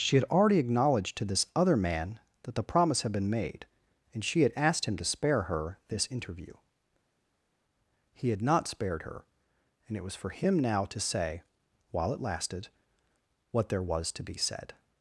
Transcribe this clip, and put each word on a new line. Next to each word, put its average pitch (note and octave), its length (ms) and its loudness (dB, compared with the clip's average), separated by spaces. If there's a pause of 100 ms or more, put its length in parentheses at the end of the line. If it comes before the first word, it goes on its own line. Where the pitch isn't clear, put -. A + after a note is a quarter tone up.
She - 120 0
had C3 100 6
already G3+ 320 4
acknowledged A#2+ 600 2
to - 80 -2
this G2 200 0 (100)
other F3 220 6
man F2 420 0 (240)
that - 120 -10
the A2+ 80 0
promise E3 400 2
had A2 80 -2
been G2+ 180 0
made, G#2+ 380 -4 (480)
and G#2+ 100 -4
she - 160 2
had B2 160 6
asked D3+ 280 2
him G2+ 120 -2
to F2+ 80 -6
spare C#3+ 380 0
her E2+ 340 -2 (120)
this G#2 180 -2
interview. F2 460 -8 (1600)
He B2 180 -2
had G2+ 120 -2
not D#3 240 2
spared F2+ 360 -4
her, - 220 -14 (600)
and A2 100 -6
it F2+ 60 -8
was F#2+ 140 -10
for F#2+ 140 -6
him F#3+ 280 2
now G#2+ 260 2
to - 140 -8
say, E2 440 -4 (500)
while F2+ 200 0
it - 80 -6
lasted, F#2 460 -6 (840)
what A2+ 160 0
there F#2+ 140 -2
was E2 280 -4
to - 140 -12
be - 120 -12
said. - 380 -8 (260)